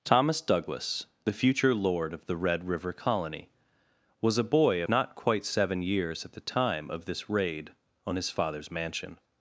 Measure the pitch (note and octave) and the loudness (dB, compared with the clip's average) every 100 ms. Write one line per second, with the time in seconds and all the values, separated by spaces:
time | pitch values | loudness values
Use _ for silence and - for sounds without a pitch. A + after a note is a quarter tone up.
0 | - B2 D3 D#3 - F2+ D#2 C2+ - - | 6 4 6 0 2 2 2 -6 -6 -8
1 | - _ - G2+ B2+ C3 C3+ A2+ F#2+ F2 | -10 _ -4 2 2 4 2 4 2 0
2 | D#2+ E2 - E2+ F2+ E2+ F2+ E2+ F2+ - | -2 -6 -6 -2 0 0 -2 -4 -4 -2
3 | - G#2+ D#2+ D#2 - _ _ _ _ _ | 0 0 -2 -8 -14 _ _ _ _ _
4 | _ _ A2+ A2 A2 D#3 D3 F2+ E2+ A#2+ | _ _ 2 2 2 4 4 2 2 0
5 | C3 - - G#2+ - - F#2+ F#2 F2+ G2 | 0 -2 0 0 0 0 2 0 0 0
6 | E2+ E2 - - - B2+ B2 D#2 D2+ E2+ | -2 -6 -10 -12 -4 -2 0 -2 -6 -8
7 | F#2 E2+ - G#2 F#2 D#2 D#2 _ _ _ | -6 -8 -2 0 0 -4 -10 _ _ _
8 | - F2+ - - E2 D2+ D#2 E2 E2 - | -4 -4 -2 -2 -2 -4 -8 -6 -4 -6
9 | F2+ E2+ _ _ | -10 -16 _ _